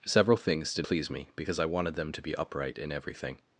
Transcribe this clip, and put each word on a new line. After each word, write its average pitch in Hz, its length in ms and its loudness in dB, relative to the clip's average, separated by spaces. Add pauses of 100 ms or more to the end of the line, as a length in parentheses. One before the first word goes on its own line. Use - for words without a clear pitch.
Several 107 320 6
things 80 360 0
did 85 140 -2
please 78 260 0
me, 69 260 -6
because 82 240 -4
I 80 60 2
wanted 85 300 0
them 78 160 -4
to - 100 -10
be 76 140 -4
upright 69 420 -4
in 76 140 -6
everything. 69 460 -8 (220)